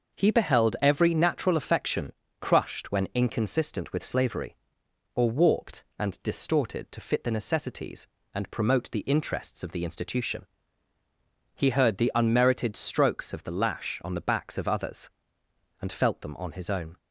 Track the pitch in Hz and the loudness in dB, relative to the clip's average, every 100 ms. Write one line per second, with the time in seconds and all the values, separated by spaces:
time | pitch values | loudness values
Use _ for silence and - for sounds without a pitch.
0 | _ - 202 220 196 127 113 - 143 147 | _ 2 4 4 4 4 4 4 2 4
1 | 170 165 170 - 190 165 - 165 - - | 4 4 2 2 0 0 0 0 0 -4
2 | 71 _ _ _ - 160 - - - 98 | -6 _ _ _ 2 2 2 -10 -2 -2
3 | 98 123 123 - 107 - - - 82 90 | 0 0 0 0 0 0 -2 -4 -4 -4
4 | - 127 127 78 65 _ _ _ _ _ | -2 0 0 -2 -6 _ _ _ _ _
5 | _ - 120 120 170 90 - - _ - | _ 0 0 4 4 4 -2 -12 _ -4
6 | 104 - - - - 156 123 - - - | -4 -2 -4 -4 0 0 0 -6 -8 -12
7 | - - 123 110 - 160 123 - 58 - | -4 -2 0 -2 0 -2 -2 -6 -8 -8
8 | - _ _ 101 98 - 107 131 - 110 | -12 _ _ -8 -6 -2 2 2 0 -6
9 | - 147 - 73 - - 87 87 85 - | 0 0 0 -6 -6 -8 -6 -4 -4 -4
10 | 85 123 - - - _ _ _ _ _ | -4 -4 -4 -8 -12 _ _ _ _ _
11 | _ _ _ _ _ - 139 120 123 98 | _ _ _ _ _ 0 0 4 2 2
12 | 117 117 117 120 127 127 117 - - - | 0 2 4 4 4 2 -2 -2 -2 2
13 | 135 - - 78 - 87 110 82 - - | 2 0 -6 -8 -6 -2 -2 -2 -8 -8
14 | 92 90 - 113 - - 92 101 - - | -4 -4 0 -2 -2 -4 -2 -2 -4 -6
15 | - _ _ _ _ _ _ _ 98 - | -10 _ _ _ _ _ _ _ -8 0
16 | 120 - 80 71 87 87 87 95 80 85 | 0 0 -10 -8 -8 -6 -4 -4 -4 -12
17 | _ | _